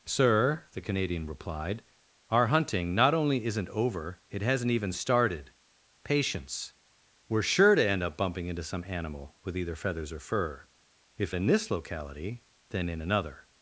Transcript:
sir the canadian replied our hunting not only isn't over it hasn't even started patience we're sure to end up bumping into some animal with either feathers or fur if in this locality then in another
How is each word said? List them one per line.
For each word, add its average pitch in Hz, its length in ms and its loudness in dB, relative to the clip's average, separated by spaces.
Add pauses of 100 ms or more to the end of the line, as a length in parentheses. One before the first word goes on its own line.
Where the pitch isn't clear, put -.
sir 127 680 4
the 98 80 -8
canadian 87 460 -2
replied 80 560 -6 (460)
our 117 180 4
hunting 101 480 0
not 131 180 6
only 147 320 2
isn't 104 240 -2
over 92 500 -2 (100)
it 98 120 -6
hasn't 120 300 0
even 104 200 0
started 101 600 0 (520)
patience - 720 -2 (560)
we're 110 120 2
sure 202 340 6
to 127 120 4
end 98 160 2
up 85 140 -4
bumping 90 300 -2
into 85 160 -4
some 87 240 -6
animal 78 560 -6
with 87 120 -6
either 85 200 -2
feathers 80 360 -4
or 78 80 -8
fur 80 480 -4 (500)
if 95 180 -2
in 90 120 0
this 214 240 2
locality 80 760 -6 (260)
then 90 180 -2
in 82 120 -4
another 87 460 -2 (160)